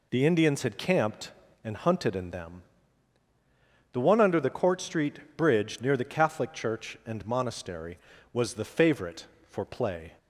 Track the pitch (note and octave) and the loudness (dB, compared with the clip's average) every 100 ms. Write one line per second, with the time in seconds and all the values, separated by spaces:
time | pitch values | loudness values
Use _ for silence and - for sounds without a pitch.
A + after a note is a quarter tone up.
0 | _ B2 C#3+ E3+ D#3+ C#3 B2 G2+ - F3+ | _ 2 4 6 4 2 -4 -4 0 2
1 | G#2+ - - - _ _ A2+ G#2 E3+ F3+ | 2 -2 -18 -18 _ _ -10 -2 0 2
2 | - F#2 F2+ F2+ E2 F2+ _ _ _ _ | 0 -2 -8 -10 -12 -16 _ _ _ _
3 | _ _ _ _ _ _ _ _ _ B2 | _ _ _ _ _ _ _ _ _ 0
4 | C#3+ A3 G3+ E3 C#3+ - F#3 F3+ - E3+ | 4 6 6 4 0 0 0 0 -4 -4
5 | D3 - - - D#3+ A2 G#2 - B2 C3+ | -4 -6 -20 0 4 4 2 -4 -2 0
6 | B2 - D#3 - B2 - A#2+ A2+ - - | -2 2 2 2 -6 -4 -6 -6 -8 -14
7 | - A2 F#2 B2 B2 - - F2 E2 F2+ | -10 -8 -4 -2 -2 -6 -10 -10 -10 -14
8 | _ - _ A#2+ A#2 G#2 G#2+ - E3 B2+ | _ -20 _ -2 -2 -4 -6 4 4 4
9 | F2 D#2+ - _ _ - F#2+ - A#2 F2 | -6 -10 -20 _ _ -10 -10 -4 -4 -4
10 | E2 - | -12 -20